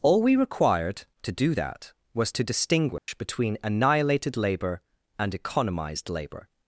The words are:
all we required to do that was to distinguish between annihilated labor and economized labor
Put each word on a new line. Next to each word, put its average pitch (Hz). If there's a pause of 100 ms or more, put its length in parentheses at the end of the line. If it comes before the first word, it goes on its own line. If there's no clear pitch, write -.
all 185
we 262
required 101 (180)
to -
do 139
that 78 (240)
was 113
to -
distinguish 127
between 110
annihilated 143
labor 95 (380)
and 101
economized 87
labor 78 (180)